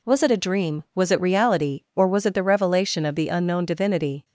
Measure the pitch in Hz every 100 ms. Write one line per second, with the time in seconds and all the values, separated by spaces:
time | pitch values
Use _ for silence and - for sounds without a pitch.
0 | - 277 302 214 180 196 170 151 - -
1 | 180 190 180 190 240 175 147 135 _ -
2 | 190 202 202 190 190 202 185 180 196 -
3 | 156 156 156 175 175 175 170 165 202 180
4 | 147 139 _